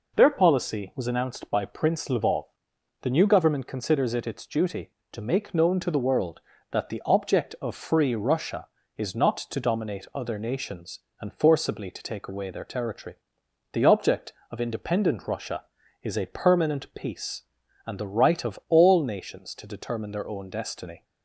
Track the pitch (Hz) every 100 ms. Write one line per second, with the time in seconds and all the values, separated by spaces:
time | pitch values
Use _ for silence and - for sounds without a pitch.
0 | _ - 269 - 180 135 - 107 98 -
1 | 120 123 131 - - 104 98 - 156 165
2 | - 123 104 85 - _ _ _ _ _
3 | 127 135 202 202 160 147 - 131 - 147
4 | 127 120 117 - - 143 180 101 - _
5 | _ - 104 185 - 165 165 185 175 151
6 | 127 127 90 - _ _ _ 113 - 113
7 | - 196 - 185 - - 127 - - 160
8 | 139 113 110 156 - 82 - _ _ -
9 | 101 117 160 - - 139 123 113 110 101
10 | - 139 123 104 113 131 - 92 85 -
11 | _ _ 104 _ 151 156 - 107 98 -
12 | - 104 - 98 98 90 87 127 120 -
13 | 90 - _ _ _ _ _ 117 135 208
14 | - 107 - _ _ 113 120 113 - 185
15 | 190 110 - 95 - 82 _ _ _ _
16 | 113 101 95 - 180 180 156 143 - -
17 | 131 95 - - _ _ _ _ - 101
18 | 101 104 139 170 117 - _ 160 180 185
19 | 135 101 - 90 95 - 101 104 - 117
20 | 107 104 95 101 95 107 - - 87 85
21 | _ _